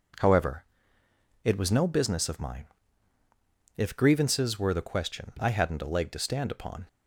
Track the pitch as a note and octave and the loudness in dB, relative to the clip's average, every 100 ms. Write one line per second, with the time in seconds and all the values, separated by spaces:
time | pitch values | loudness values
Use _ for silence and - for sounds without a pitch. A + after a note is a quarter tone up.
0 | _ - G2 F#2+ D#2 C#2+ _ _ _ _ | _ 2 6 6 4 -8 _ _ _ _
1 | _ _ _ _ A#2+ G2+ F2+ A#2 F3 D3+ | _ _ _ _ 0 0 2 2 2 0
2 | A#2+ E2+ - D#2 C2+ B1+ D2 _ _ _ | -2 -2 -4 -6 -8 -10 -14 _ _ _
3 | _ _ _ _ _ _ _ - G#2 - | _ _ _ _ _ _ _ -4 -4 4
4 | C3+ D3+ C#3+ - B2 G#2 G2 F2 - G2 | 4 4 2 0 -2 0 0 0 -2 -4
5 | F2 - - - A2 G#2 E2 D#2 C#2+ F2 | -4 -8 -14 -4 -2 2 0 0 -2 -2
6 | D#2+ - - C3 C3 - - - F2+ _ | -2 -4 -4 -4 -4 -6 -10 -12 -16 _